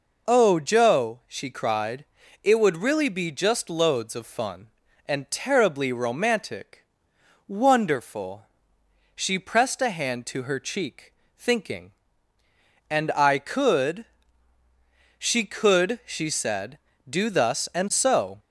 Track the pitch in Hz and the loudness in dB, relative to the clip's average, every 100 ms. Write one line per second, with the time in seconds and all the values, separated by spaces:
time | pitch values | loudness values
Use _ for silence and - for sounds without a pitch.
0 | _ _ - 247 226 170 139 226 233 156 | _ _ 2 6 6 4 2 4 6 4
1 | 113 120 _ - 135 - 120 107 107 131 | 0 -10 _ -12 -10 -4 -2 -2 -4 -8
2 | - _ _ _ 196 226 208 165 240 311 | -16 _ _ _ 2 4 4 2 -2 0
3 | 285 185 170 135 196 233 - 165 165 131 | 0 -2 -6 -2 -2 -2 -4 0 2 2
4 | 110 120 113 - 107 90 110 _ _ _ | -4 -10 -10 -8 -6 -8 -20 _ _ _
5 | - 143 131 - 247 277 202 139 135 120 | -6 -6 -6 -8 0 2 2 0 -4 -2
6 | 120 127 220 220 - 104 - - _ _ | -4 -2 -2 -2 -6 -14 -14 -20 _ _
7 | _ _ _ _ - 196 269 254 190 131 | _ _ _ _ -14 0 4 4 2 -4
8 | - 107 92 101 _ _ _ _ _ _ | -4 -10 -10 -12 _ _ _ _ _ _
9 | _ - - 190 - 226 254 - 247 165 | _ -8 -4 -4 0 0 0 -2 -4 -4
10 | 131 120 120 139 123 135 - 214 143 - | -6 -6 -8 -10 -6 -6 -6 -6 -6 -10
11 | - _ _ _ - 240 - 98 90 _ | -20 _ _ _ -2 -2 -4 -12 -12 _
12 | _ _ _ _ _ _ _ _ _ 156 | _ _ _ _ _ _ _ _ _ -2
13 | 156 147 143 139 - 262 277 160 135 180 | -2 2 4 2 -2 0 2 2 0 -4
14 | - _ _ _ _ _ _ _ _ _ | -16 _ _ _ _ _ _ _ _ _
15 | _ _ - 233 208 - 208 180 185 233 | _ _ -2 -2 -2 0 4 4 2 -4
16 | - - 156 - 113 101 107 - _ _ | -10 -6 -4 -4 -4 -4 -8 -16 _ _
17 | - 151 226 175 117 139 - 170 196 - | -6 -2 0 2 2 0 -4 -4 -2 0
18 | 262 214 95 98 _ | 2 2 0 -10 _